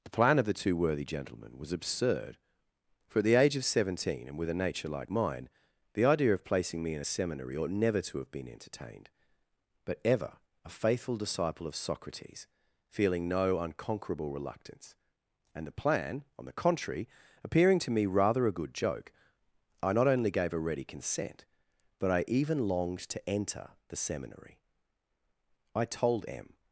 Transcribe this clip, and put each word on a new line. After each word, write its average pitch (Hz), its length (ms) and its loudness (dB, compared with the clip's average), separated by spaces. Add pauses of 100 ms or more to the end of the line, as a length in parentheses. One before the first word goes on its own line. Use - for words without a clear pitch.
The - 60 -16
plan 131 300 6
of 113 60 2
the 104 80 0
two 92 220 2
worthy 78 300 2
gentlemen 60 520 -10
was 73 140 -8
absurd, 82 680 -2 (680)
for - 120 2
at 104 60 2
the 113 100 8
age 139 200 6
of 131 100 -2
seventeen, 90 600 0
and 71 100 -8
with 82 120 -2
a 82 40 0
nature 87 340 -2
like 71 240 -6
mine, 78 400 -2 (440)
the 110 120 2
idea 143 280 4
of - 120 -2
placing 90 360 0
me 80 120 -2
in 73 80 -4
a - 140 -6
seminary 69 420 -4
ought 78 140 -2
never 104 320 2
to - 180 -8
have 65 100 -10
been 67 180 -10
entertained, 55 600 -16 (760)
but 90 180 -4
ever 117 340 0 (260)
a - 60 -18
faithful 120 460 0
disciple 87 500 -4
of 76 100 -6
Socrates, - 720 -8 (420)
feeling 90 400 0
no 92 300 2
unconquerable 82 720 -6
reluctance, - 680 -12 (580)
and 80 120 -8
the 71 60 -12
plan, 120 520 0 (140)
on 64 80 -12
the 65 60 -12
contrary, 120 560 0 (360)
appearing 180 360 6
to - 100 -4
me 110 160 4
rather 101 400 4
a 107 60 4
good 80 220 -6
joke, 82 380 -2 (680)
I 95 120 2
not 123 140 6
only 123 220 4
gave 87 240 0
a 82 60 -2
ready 78 240 -2
consent, - 600 -8 (560)
but 95 120 2
I 87 160 4
even 143 400 0
longed 90 320 0 (100)
to - 200 -6
enter - 420 -4 (160)
the - 80 -10
seminary. - 640 -8 (1120)
I 117 120 2
told 120 420 0
M. 62 300 -12 (140)